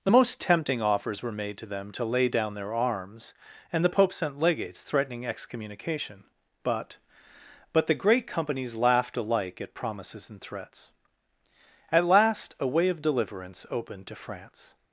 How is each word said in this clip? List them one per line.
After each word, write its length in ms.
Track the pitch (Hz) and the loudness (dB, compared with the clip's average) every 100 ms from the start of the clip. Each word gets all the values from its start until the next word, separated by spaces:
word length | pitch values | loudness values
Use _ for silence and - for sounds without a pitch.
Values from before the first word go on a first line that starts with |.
The 80 | - | 6
most 300 | 240 247 - | 6 6 0
tempting 420 | - 170 147 123 | 2 2 2 0
offers 420 | 107 101 117 104 | 2 2 0 -6
were 80 | 120 | -6
made 240 | 107 104 104 | -4 -6 -8
to 80 | |
them 260 | 104 98 101 | -8 -8 -8
to 120 | 101 | -4
lay 240 | 113 123 123 | 0 2 2
down 260 | 117 107 | 2 -2
their 180 | 104 101 | -4 -4
arms, 600 | 117 123 104 95 113 - - - - _ | 0 0 -2 -6 -14 -16 -18 -20 -20 _
and 100 | 165 | 0
the 60 | 170 | 2
pope 240 | - 190 | 4 4
sent 260 | - 151 139 | 2 -6 2
legates 440 | 165 139 92 - | 2 2 -6 -8
threatening 420 | - 143 139 120 | 0 0 0 -4
excommunication, 960 | 123 - - 117 107 104 - 151 - 98 _ _ _ _ | -6 -6 -8 -8 -10 -8 -6 -4 -6 -12 _ _ _ _
but 340 | 127 113 - - _ _ - - - - _ | -2 -2 -4 -16 _ _ -20 -20 -20 -20 _
but 140 | 160 156 | 2 2
the 80 | |
great 300 | 147 196 247 | 2 4 2
companies 520 | - - 151 135 123 113 | 2 -4 -2 -4 -4 2
laughed 400 | 120 123 123 127 | 4 4 2 -4
alike 440 | 107 113 92 - | 0 0 0 -8
at 140 | 101 | -12
promises 540 | - 120 104 95 107 - | -6 -6 -6 -10 -12 -12
and 120 | 101 | -14
threats. 500 | - 101 92 - - _ _ _ _ _ _ _ _ _ _ | -10 -10 -10 -16 -18 _ _ _ _ _ _ _ _ _ _
At 140 | 165 | 2
last 500 | 175 190 220 220 - - | 6 6 6 0 -6 -4
a 60 | 131 | 0
way 200 | 147 185 | 2 2
of 140 | 165 | 0
deliverance 680 | 156 131 104 98 92 95 - | 0 0 -2 -4 -10 -10 -6
opened 380 | 127 117 98 98 | -6 -6 -12 -12
to 80 | |
France. 580 | 107 - 95 98 - - _ _ | -12 -10 -12 -12 -16 -18 _ _